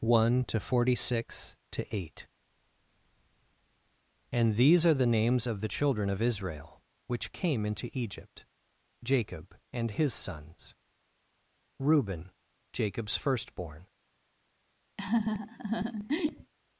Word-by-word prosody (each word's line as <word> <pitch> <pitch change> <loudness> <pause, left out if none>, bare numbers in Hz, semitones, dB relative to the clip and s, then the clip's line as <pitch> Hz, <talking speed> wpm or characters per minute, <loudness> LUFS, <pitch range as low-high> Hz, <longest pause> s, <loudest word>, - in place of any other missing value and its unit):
One 120 +2 +4
to 110 - 0
forty 120 0 +3
six - - -7 0.2
to - - 0
eight 85 -8 -7 2.0
And 115 -3 +3
these 155 +9 +7
are 165 -3 +6
the 130 -2 +3
names 120 +1 +3
of 110 -4 -2
the 110 - -2
children 110 -2 +1
of 100 +2 -2
Israel, 95 -11 -3 0.2
which 120 -1 -2
came 140 - 0
into 105 +3 -2
Egypt, 120 -6 -6 0.6
Jacob 125 -3 -1
and 115 -2 -2
his 135 +3 +1
sons: 80 -3 -5 1.0
Reuben, 105 - +2 0.4
Jacob's 105 +1 0
firstborn. 95 - -3
115 Hz, 95 wpm, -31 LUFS, 100-125 Hz, 2.0 s, these